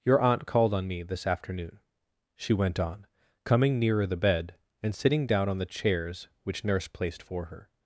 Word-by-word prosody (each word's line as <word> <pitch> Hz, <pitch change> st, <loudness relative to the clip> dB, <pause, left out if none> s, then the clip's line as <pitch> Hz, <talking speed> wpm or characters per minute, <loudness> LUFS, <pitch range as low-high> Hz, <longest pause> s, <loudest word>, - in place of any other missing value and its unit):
"Your 130 Hz, +2 st, +6 dB
aunt 125 Hz, -1 st, +3 dB
called 115 Hz, -2 st, +4 dB
on 95 Hz, -1 st, -1 dB
me 90 Hz, -2 st, -5 dB
this 95 Hz, +2 st, -6 dB
afternoon," 90 Hz, -1 st, -4 dB, 0.6 s
she -, -, 0 dB
went 95 Hz, -3 st, +1 dB
on, 95 Hz, +3 st, -4 dB, 0.4 s
coming 130 Hz, +2 st, +4 dB
nearer 110 Hz, -3 st, +2 dB
the 90 Hz, -1 st, -3 dB
bed, 85 Hz, -2 st, +1 dB, 0.3 s
and 110 Hz, -2 st, -2 dB
sitting 140 Hz, +3 st, +2 dB
down 100 Hz, -4 st, +2 dB
on 95 Hz, -, -2 dB
the 95 Hz, -, -2 dB
chairs 90 Hz, -2 st, -2 dB, 0.2 s
which -, -, -5 dB
nurse 95 Hz, -4 st, 0 dB
placed -, -, -6 dB
for 90 Hz, -2 st, -7 dB
her. -, -, -17 dB
95 Hz, 190 wpm, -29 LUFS, 90-115 Hz, 0.6 s, Your